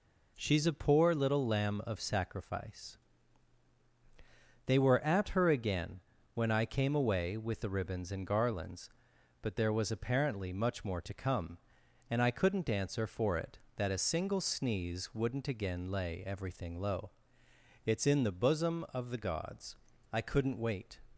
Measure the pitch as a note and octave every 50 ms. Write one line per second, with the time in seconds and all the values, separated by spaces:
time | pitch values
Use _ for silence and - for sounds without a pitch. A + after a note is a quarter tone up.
0 | _ _ _ _ _ _ _ - - - D3 D3+ D3 E3+ D3+ - - - C#3+ D3+
1 | E3 E3+ E3+ D3 C#3 C3+ C#3+ C#3+ C3+ A2+ G#2+ G#2 G#2+ G#2 G#2 G#2 - - - -
2 | - - - G2 F2+ - - G2+ - - - F#2 - A2 - - - - - -
3 | _ _ _ _ _ _ _ _ _ _ _ _ _ _ _ _ _ _ _ _
4 | _ - - - - - - - - - - - _ - C3 C3+ C3+ C3+ B2+ -
5 | - D3+ E3 G3+ G3+ - - F#3+ F3+ E3+ D3+ B2 A2 G#2+ F#2+ F2 E2+ F#2 F#2 F#2
6 | _ _ _ _ _ _ _ A#2 A2+ A2+ A2 A2 A2+ - - C#3 C3+ C#3 D3 D3
7 | C3+ A2+ G2 F2+ F2 F2 G2+ A2 A2 A#2 A2 - - G2+ F#2+ G2 F#2 E2+ F#2 F2+
8 | F2+ F2 F#2+ G2 F#2+ - G2+ G#2+ A#2 B2 A2 E2+ D#2+ F2 F2 - - - - -
9 | _ _ _ _ _ _ _ _ - A2 - - A2 A2 G#2+ A2 G#2+ - A2+ -
10 | - - B2 C3+ D3 D3+ A2 G2+ F#2+ F#2 F2+ G2 A2+ A#2+ - - - G#2 F#2 F2
11 | - - - - - C3+ C3+ G#2+ E2 D#2+ E2+ - _ _ - _ - _ _ -
12 | - - A2+ A#2 A#2+ B2 B2 - - F#3+ F#3+ G3 E3+ - G#2+ G2+ G2 - - -
13 | A2 - - - A2+ G#2 F2+ D#2+ - - - - - - _ - G#2 G2 F#2+ F#2
14 | - - - E3 F#3 G3 G3 F#3+ - - - - C#3 B2+ A2 F#2+ F2+ F2 F2 F2+
15 | - - - A2 A2+ A#2 B2 C#3 B2+ - B2+ G#2+ G#2 F#2 F2+ F2 F2+ F#2 F#2+ G2
16 | F#2 E2+ E2+ F#2 F#2 F#2+ G2 F#2+ G2 F2+ - - F#2 E2+ E2 F2 G2 G2+ F#2+ F#2
17 | - - _ _ _ _ - _ - - - - - - - - _ A2 A2 -
18 | - C#3+ C#3+ D3 B2+ G#2 F2+ F2+ A#2 C3 D#3+ D3+ E3 E3+ E3 E3+ E3 - - B2+
19 | B2 B2 B2 A2+ - F#2+ E2 D#2+ - - - - - - - - _ _ - -
20 | - - - A2+ - - - C#3+ C3 C3+ B2 F#2+ A2+ A#2 G#2 F2+ - - - -
21 | - - -